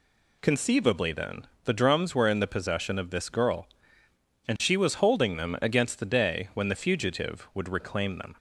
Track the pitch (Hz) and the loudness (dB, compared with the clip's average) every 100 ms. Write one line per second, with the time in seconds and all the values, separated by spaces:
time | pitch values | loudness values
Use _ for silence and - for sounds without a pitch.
0 | _ _ _ _ - 143 - 262 151 87 | _ _ _ _ 0 2 2 2 2 2
1 | 85 78 - - - _ - 110 127 151 | -2 -2 -6 -8 -16 _ -4 2 4 4
2 | 175 131 110 104 101 104 92 85 - 98 | 2 2 4 4 0 -2 -2 -2 -2 -4
3 | 90 90 - 110 120 85 - _ _ _ | -2 -6 -4 0 0 0 -8 _ _ _
4 | _ _ _ _ - 110 - 190 180 - | _ _ _ _ -6 -2 0 2 2 4
5 | 202 247 113 82 85 87 113 120 120 - | 4 4 2 0 -4 -2 0 2 0 -4
6 | 98 123 98 80 98 - 101 95 185 185 | -2 2 2 0 -6 -4 -2 -2 -2 -2
7 | 98 - 82 80 - 98 90 92 - 104 | -2 -4 -6 -8 -10 -8 -4 -6 -4 -4
8 | 101 85 - - | -4 -4 -12 -14